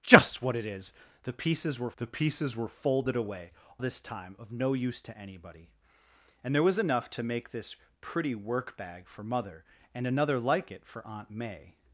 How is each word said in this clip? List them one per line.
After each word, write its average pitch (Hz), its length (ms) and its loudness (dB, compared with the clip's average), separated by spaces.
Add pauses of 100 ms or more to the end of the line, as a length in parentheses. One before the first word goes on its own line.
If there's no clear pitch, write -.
"Just - 380 10
what 123 140 0
it 117 100 -2
is! 98 280 -8 (300)
The 127 100 -6
pieces 156 460 -2
were 120 180 -4
the 117 100 -4
pieces 143 500 -2
were 113 120 -2
folded 131 480 0
away 101 340 -4 (260)
this 123 220 -4
time, 95 400 -10
of 113 140 -14
no 131 200 2
use 127 280 -2
to 110 160 -14
anybody. 90 540 -16 (720)
And 131 100 -2
there 147 100 4
was 180 140 4
enough 147 340 2
to - 120 -6
make 117 280 -4
this - 240 -10 (260)
pretty 151 340 -2
work 113 420 -4
bag 90 300 -12
for - 160 -16
mother, 104 420 -4 (300)
and 123 100 -4
another 139 340 2
like 139 320 0
it - 140 -16
for - 220 -16
Aunt 107 240 -12
May. 98 460 -10 (160)